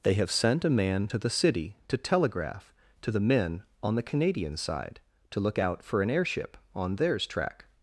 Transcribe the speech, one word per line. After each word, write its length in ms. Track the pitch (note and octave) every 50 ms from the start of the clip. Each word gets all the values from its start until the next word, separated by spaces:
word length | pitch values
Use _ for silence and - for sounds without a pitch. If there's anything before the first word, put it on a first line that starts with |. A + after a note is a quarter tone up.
| -
They 100 | G2+ F#2+
have 160 | G2+ - -
sent 340 | - - - A2+ B2 E3+ -
a 40 | E3+
man 380 | C3+ A2 F#2+ F#2+ F#2+ G2 G2
to 120 | F#2 - G#2+
the 100 | - A#2+
city 460 | - - - E3+ B2+ F2 D2+ F#2 - _ _
to 100 | - -
telegraph 760 | - - - F#3 F#3 E3+ B2+ - F2+ D#2+ A#1+ - F#2+ - - _ _ _ - _ _
to 100 | - -
the 80 | A2 G#2
men 440 | G2+ A2+ C3+ B2 F#2+ E2 E2+ F#2 - _ _ _ -
on 120 | G#2+ A2
the 80 | A#2+ A#2
Canadian 540 | - - C#3+ D#3 F#3 F#3 A#2+ F2 D2+ D2+
side 420 | D2 - - D#2+ C#2 G1+ G1+ - - _ _ _ _ _ _
to 80 | - A2
look 200 | G2+ G#2+ - -
out 240 | F#2+ F2+ F2 - -
for 180 | - - G2+
an 80 | G2 A2
airship 480 | C3+ E3+ F3+ - - - - - - - _ _ -
on 220 | G2 F#2 F2+ F#2+
theirs 320 | - D3+ F3 C#3 F#2+ -
track." 380 | - - - - - - - - _ _ _